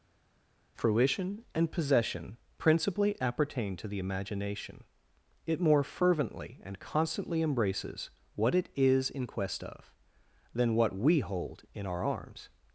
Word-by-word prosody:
Fruition 160 - +1
and 165 0 +1
possession 115 - +1 0.2
principally 200 +6 +3
appertain 120 - -1
to 105 - -7
the 100 0 -5
imagination; 100 +2 -5 0.6
it 160 -1 0
more 155 -5 +5
fervently 155 -2 0
and 95 0 -10
constantly 160 - -1
embraces 120 -11 -1 0.2
what 115 +7 +2
it 180 -1 +2
is 130 -1 +4
in 130 -2 -5
quest 100 -5 -4
of, - - -14 0.6
than 120 -1 +2
what 115 -3 +3
we 145 - +4
hold 95 -7 -5
in 100 - -7
our 90 -1 -3
arms. - - -5
130 Hz, 125 wpm, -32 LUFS, 100-160 Hz, 0.6 s, more